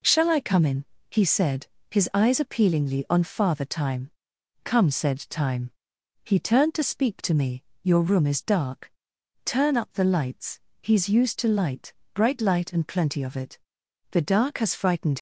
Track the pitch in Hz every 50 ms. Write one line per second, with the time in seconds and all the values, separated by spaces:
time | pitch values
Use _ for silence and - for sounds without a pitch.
0 | - - - 320 330 339 330 294 - - 190 175 160 143 135 135 143 - - -
1 | _ _ - 220 202 - - - 185 143 135 131 - _ _ - - _ - 208
2 | 180 - - 202 214 240 254 - 294 _ - - 220 185 165 151 143 135 135 135
3 | 135 _ 175 175 170 - - - 208 185 156 - 143 - - 160 147 135 131 127
4 | 131 - _ _ _ _ _ _ _ _ _ _ _ - 233 247 202 151 135 -
5 | - 147 135 135 - _ - 156 147 131 127 123 123 123 _ _ _ _ _ _
6 | _ _ _ _ _ - 202 185 - - 220 254 294 320 - - 294 - - -
7 | 277 233 - - - - 165 147 139 127 123 127 _ _ - _ _ 185 175 170
8 | 170 170 202 185 151 143 143 - _ - 214 175 143 127 131 _ - - _ _
9 | _ _ _ _ _ _ _ _ _ - - 254 285 302 285 247 214 _ _ -
10 | 185 185 185 160 135 127 - _ - - - _ _ _ _ _ - - 220 202
11 | 180 - 202 233 254 233 - - - 226 214 202 185 143 131 - - - _ _
12 | - _ _ 196 214 247 285 220 226 202 180 175 175 - 175 170 156 - - 180
13 | 165 147 - 147 135 131 131 135 131 - - _ _ _ _ _ _ _ _ _
14 | _ _ - 175 147 - 190 208 240 285 - - 226 - - - - 185 175 170
15 | - 156 139 -